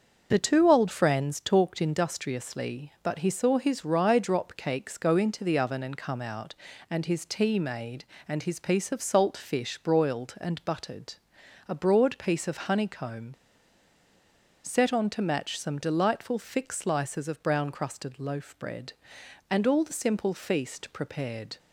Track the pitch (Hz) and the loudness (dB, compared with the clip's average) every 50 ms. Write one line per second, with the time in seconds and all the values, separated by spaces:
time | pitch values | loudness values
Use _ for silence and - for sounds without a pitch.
0 | _ _ _ _ _ _ - 196 - - 294 311 339 349 311 254 220 180 - - | _ _ _ _ _ _ 2 2 4 6 6 8 8 8 8 8 6 2 2 4
1 | 175 156 143 135 139 143 143 - _ - 196 190 185 175 - - 170 156 151 180 | 4 4 4 4 0 -2 -4 -6 _ 4 6 6 6 4 0 -2 0 0 2 0
2 | 175 160 - - - 143 127 123 - - - - 120 120 120 127 147 147 _ _ | 0 -2 -2 -8 -6 -6 -6 -6 -8 -8 -6 -4 -4 -4 -4 -6 -10 -14 _ _
3 | _ 175 - 156 151 190 - - - 247 262 254 254 277 269 - - 151 160 165 | _ -4 -4 0 -2 -2 0 2 2 2 2 4 2 -2 -2 -2 -2 0 2 4
4 | 180 208 233 240 202 - 185 180 - - - - - 147 131 135 - - - - | 4 6 4 4 4 2 0 0 -2 -4 -14 -6 -4 -4 -4 -4 -6 -10 -12 -2
5 | - 165 165 180 208 220 208 - 202 180 160 143 131 123 135 131 131 131 139 - | 2 4 4 4 4 2 -2 -2 -2 2 2 2 2 0 -2 -4 -6 -6 -8 -8
6 | - - 135 123 123 117 107 110 110 - - _ - - - - - _ 170 165 | -6 -6 -6 -4 -4 -6 -6 -8 -10 -12 -16 _ -20 -20 -20 -20 -10 _ -4 -4
7 | 165 170 175 165 - _ - - 214 220 220 196 160 131 123 117 117 117 123 135 | -2 -2 -4 -4 -4 _ -2 0 0 2 2 0 0 -2 -4 -6 -8 -10 -12 -14
8 | - _ - - - - 151 156 - 180 170 - - - 180 196 - - 269 247 | -16 _ -20 -20 -8 -6 -6 -4 -4 -4 -6 -4 0 0 0 0 0 -2 -6 -6
9 | - - - 196 196 - - - - - - 127 120 - - - _ 165 160 160 | -4 2 4 4 4 4 0 -8 -8 -4 -4 -4 -4 -6 -10 -6 _ 2 4 4
10 | 156 143 123 117 127 127 - - - 175 170 - _ - 160 - - - 113 - | 4 2 0 -4 -8 -10 -12 -8 -6 -6 -6 -4 _ -6 -6 -6 -8 -12 -14 -14
11 | - - - _ _ _ _ - - - - - _ - 139 147 - 185 196 220 | -14 -16 -18 _ _ _ _ -20 -20 -20 -20 -20 _ -10 -8 0 2 4 6 6
12 | 247 277 - _ - 196 175 165 - 185 156 - - - 196 208 214 196 - - | 4 4 0 _ -2 -2 -2 0 -2 -6 -6 -6 -2 -2 0 0 0 -4 -6 -10
13 | 135 117 113 113 113 117 131 _ _ _ _ _ _ _ _ _ _ _ _ _ | -10 -8 -8 -10 -12 -14 -16 _ _ _ _ _ _ _ _ _ _ _ _ _
14 | _ _ _ _ _ _ _ _ _ _ _ _ _ - - - 254 240 262 233 | _ _ _ _ _ _ _ _ _ _ _ _ _ -2 2 2 2 4 2 0
15 | 214 208 - - 208 170 147 143 - - - - - 160 147 143 - 165 156 165 | 0 0 -2 -2 0 0 0 -2 -2 -6 -10 -6 -6 -6 -6 -4 -2 -2 0 2
16 | 185 214 226 - - - 247 220 - - - 262 262 - - - - 190 160 143 | 2 2 0 -2 -4 -6 -6 -6 -6 -4 -4 -4 -4 -4 -10 -4 -2 0 0 0
17 | 139 - - 165 139 156 156 _ - 160 151 147 143 143 135 - 147 135 - - | 0 -2 -6 -6 -6 -6 -8 _ 0 0 2 2 0 -2 -4 -6 -8 -8 -6 -10
18 | - 135 127 - 135 139 143 143 - - - _ - 123 117 120 127 131 - _ | -12 -12 -10 -8 -6 -6 -6 -6 -8 -12 -16 _ -10 -10 -10 -10 -12 -14 -18 _
19 | _ - - - - - - - _ _ 190 196 208 254 277 302 320 - - - | _ -20 -20 -20 -20 -20 -20 -20 _ _ 0 2 4 4 4 4 2 0 -4 -2
20 | - 233 214 196 - 196 180 - - - 190 151 127 - - - - - - - | 0 0 0 2 0 -2 -2 -4 -2 0 0 0 0 -4 -10 -14 -16 -16 -8 -10
21 | 147 - - 151 139 120 117 110 107 110 - - _ _ | -8 -8 -6 -6 -6 -4 -6 -8 -10 -12 -14 -18 _ _